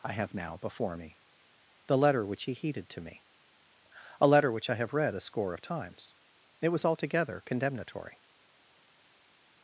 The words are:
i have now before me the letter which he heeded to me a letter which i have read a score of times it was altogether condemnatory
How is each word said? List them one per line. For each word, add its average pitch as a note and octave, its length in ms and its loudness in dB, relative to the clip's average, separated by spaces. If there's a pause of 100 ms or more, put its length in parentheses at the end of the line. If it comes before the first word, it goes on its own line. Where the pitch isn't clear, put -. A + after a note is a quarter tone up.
i A#2 100 -6
have G2+ 200 -4
now E2+ 240 -8
before G2 400 -4
me E2 240 -14 (680)
the C3+ 100 4
letter C3+ 280 4
which G2 180 -6
he C3+ 100 -4
heeded B2 340 -6
to - 140 -12
me E2 240 -14 (960)
a D3 60 10
letter D3 240 8
which A2 180 -4
i A#2 60 2
have A2 180 -2
read C#3+ 220 0
a F#2 60 -4
score F#2+ 340 -2
of E2+ 80 -8
times - 560 -10 (440)
it E3 100 2
was F3 140 2
altogether D#3+ 600 0
condemnatory A#2 760 -4 (1400)